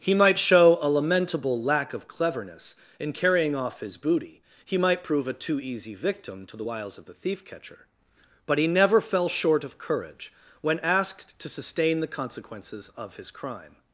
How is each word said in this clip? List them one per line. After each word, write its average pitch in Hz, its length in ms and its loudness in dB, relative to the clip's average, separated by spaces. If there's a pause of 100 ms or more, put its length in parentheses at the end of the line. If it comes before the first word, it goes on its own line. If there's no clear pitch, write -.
He 190 140 2
might 196 240 6
show 170 420 8
a 147 80 0
lamentable 147 720 0
lack 139 320 0
of 113 140 -10
cleverness 110 680 -6 (240)
in 147 140 -6
carrying 175 420 2
off 127 260 -4
his 98 160 -10
booty; 151 440 -2 (220)
he - 140 -4
might 180 260 2
prove 143 240 0
a 131 60 -4
too 139 260 -4
easy 120 340 -8
victim 95 540 -6
to - 80 -18
the 110 80 -10
wiles 110 380 -8
of 85 80 -20
the 90 80 -20
thief - 320 -6
catcher; - 400 -18 (580)
but 147 140 0
he 160 80 4
never 190 340 6
fell 180 260 0
short 156 380 2
of - 140 -12
courage, 87 520 -6 (300)
when 160 200 -2
asked - 600 -2
to - 80 -6
sustain 160 540 -2
the 160 100 -6
consequences 110 840 -10
of 107 180 -12
his - 160 -12
crime. 92 460 -12 (160)